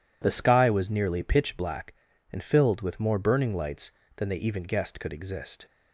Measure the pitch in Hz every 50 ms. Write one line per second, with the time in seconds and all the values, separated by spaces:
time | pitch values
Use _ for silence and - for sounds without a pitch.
0 | _ _ _ _ - 101 - - - 127 123 123 127 123 104 98 92 98 107 104
1 | 104 90 87 87 85 - - 143 139 - - - 90 85 73 62 - - _ _
2 | _ _ _ _ _ _ - 92 - - - 151 143 123 98 - - 90 - -
3 | 107 107 110 98 95 107 123 139 135 117 101 87 78 73 73 - - - _ _
4 | _ _ _ - 104 98 98 85 - 113 101 95 85 90 107 101 92 - - -
5 | - 80 76 73 90 95 95 82 64 - - - - _ _ _ _ _